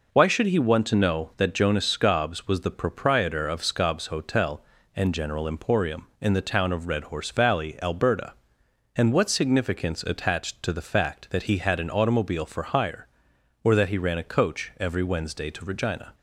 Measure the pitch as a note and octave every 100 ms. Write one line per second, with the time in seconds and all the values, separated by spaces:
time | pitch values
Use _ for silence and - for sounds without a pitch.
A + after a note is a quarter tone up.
0 | _ C3+ F#3 - G#3 F3+ A2+ A2+ A2 G#2
1 | F#2+ D#2+ D#2+ - F#2+ - G2+ G#2 - -
2 | A2 E2 D#2 E2+ - F#2+ E2+ - F2 -
3 | C#3 C3+ E2+ D#2 D2+ E2 - - F2 D#2+
4 | - D#2+ - A#2 E2 D2 _ _ _ -
5 | F#2+ E2 D2+ D2+ D#2+ D#2+ - A#2 E2+ D#2
6 | - _ G#2 F#2+ - G#2+ F#2 F2 E2+ D2+
7 | - D2+ - - A#2+ F#2 D#2 - F2+ E2+
8 | B2 A2 - - _ _ _ _ _ -
9 | A#2 B2+ A2 - C3+ C3 A#2+ F#2 E2+ D#2+
10 | - F2 - E2+ - - - E2 - G#2
11 | D2 - - F#2 - G2 G2 F2 E2 F#2+
12 | A2 A#2+ F#2+ E2+ D#2 - - C#3 G2 -
13 | - _ _ _ _ _ A2+ G#2+ F#2+ G2+
14 | F2+ E2+ - - F#2+ - - - F#2 E2+
15 | F#2 F2 D#2 - D2+ - E2+ F#2+ A#2 E2
16 | - _